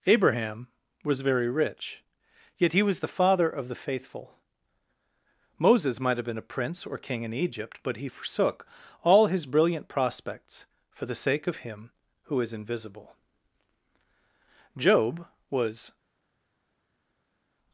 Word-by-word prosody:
Abraham 120 - +3 0.4
was 145 -3 0
very 130 -3 +1
rich, 150 +6 -3 0.5
yet 170 -2 +2
he 190 - +6
was 200 -4 +3
the - - -2
father 185 -2 +3
of 140 -5 -6
the 125 - -7
faithful. 130 0 -8 1.3
Moses 140 - +5
might 125 -1 +1
have 120 - -5
been 115 -2 -5
a - - -16
prince 155 +7 -1
or - - -7
king 125 -4 -6
in 115 0 -6
Egypt, 180 - -5
but - - -4
he - - -7
forsook - - -1 0.4
all 200 +5 +8
his 185 -5 -1
brilliant 155 +4 +1
prospects 125 -2 -3 0.3
for - - -8
the - - -4
sake 145 +3 +3
of 175 - -2
Him 115 0 -13 0.3
who 140 -5 -2
is 115 -1 -1
invisible. 110 -1 -8 1.6
Job 150 +10 +3 0.2
was 115 -4 -2
130 Hz, 130 wpm, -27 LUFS, 120-170 Hz, 1.6 s, all